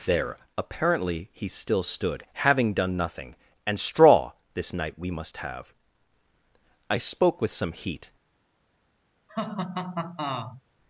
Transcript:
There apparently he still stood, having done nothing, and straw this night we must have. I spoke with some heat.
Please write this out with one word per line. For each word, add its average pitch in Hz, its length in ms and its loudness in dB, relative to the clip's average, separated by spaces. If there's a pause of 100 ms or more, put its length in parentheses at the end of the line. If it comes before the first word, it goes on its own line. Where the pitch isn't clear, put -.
There 82 300 0 (200)
apparently 92 760 -2
he 98 160 -6
still 104 320 0
stood, - 500 -4
having 131 400 2
done 92 240 0
nothing, 85 400 -6 (300)
and 104 120 -2
straw 113 540 8 (220)
this - 180 -6
night 78 260 -4
we 90 120 -6
must 82 280 -8
have. 67 360 -10 (1160)
I 107 60 2
spoke - 460 0
with 110 100 -2
some 87 220 -4
heat. - 360 -10 (2750)